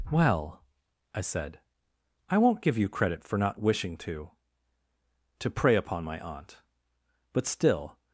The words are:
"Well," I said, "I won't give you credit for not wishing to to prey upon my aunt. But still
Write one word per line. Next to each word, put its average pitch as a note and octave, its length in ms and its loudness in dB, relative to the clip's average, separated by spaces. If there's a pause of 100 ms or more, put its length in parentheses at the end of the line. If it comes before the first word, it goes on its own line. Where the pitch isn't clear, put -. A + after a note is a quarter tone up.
"Well," G2+ 540 2 (500)
I - 80 -4
said, D#2+ 380 -6 (680)
"I F#3 80 2
won't A3+ 240 4
give B2+ 160 0
you G#2 120 0
credit E2+ 340 -2
for - 140 -2
not G2+ 220 0
wishing G2 400 0
to D2+ 320 -10 (1080)
to - 100 -2
prey B2 240 4
upon F2+ 300 0
my D#2+ 160 -8
aunt. D2+ 420 -14 (720)
But B2+ 140 -2
still E2+ 520 0 (160)